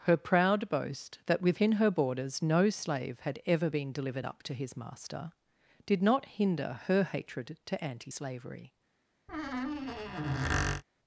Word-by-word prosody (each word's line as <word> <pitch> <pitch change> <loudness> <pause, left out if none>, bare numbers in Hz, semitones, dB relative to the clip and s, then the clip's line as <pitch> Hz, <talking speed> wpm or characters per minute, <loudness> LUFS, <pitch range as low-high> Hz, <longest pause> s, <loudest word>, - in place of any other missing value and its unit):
Her 170 -2 +7
proud 190 +7 +4
boast 140 -2 -4
that 170 +1 +3
within 210 +5 +4
her 215 0 +5
borders 135 -3 -1
no 170 +5 +5
slave 135 - -3
had 145 -3 -5
ever 170 -1 +3
been 145 -3 -2
delivered 130 -1 -4
up - - -9
to 145 - -6
his 130 -1 -7
master, 160 +6 -10 0.5
did 200 -2 +2
not 265 +7 +5
hinder 190 -8 -1
her 190 +1 +5
hatred 155 -1 -7
to 190 -4 -4
anti 135 -2 -8
slavery. 130 -2 -9
160 Hz, 135 wpm, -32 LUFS, 135-190 Hz, 0.5 s, Her